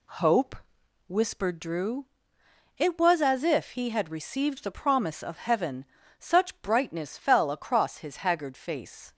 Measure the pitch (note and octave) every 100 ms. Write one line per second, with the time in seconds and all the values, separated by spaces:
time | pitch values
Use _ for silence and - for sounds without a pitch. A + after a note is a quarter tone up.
0 | _ - E3 F#3+ C4+ - _ _ _ _
1 | _ F#3+ A3 - F#3 E3 E3 E3+ G3 B3+
2 | C4+ _ _ _ _ _ _ _ F4+ E4+
3 | E4+ F4 C#4 C4 D#4+ D#4 - - B3 A3
4 | E3 D#3+ - C4+ C#4+ C4+ - - C#4+ C4+
5 | F3+ - - D#3+ - A#3 E3 B2+ - _
6 | _ _ - F4 F4+ - - A3+ C#4 E3+
7 | D3+ - - A#3+ D3 D3+ - B3 D3+ -
8 | D3+ - F#3+ E3+ C#3 - - D3 - -
9 | -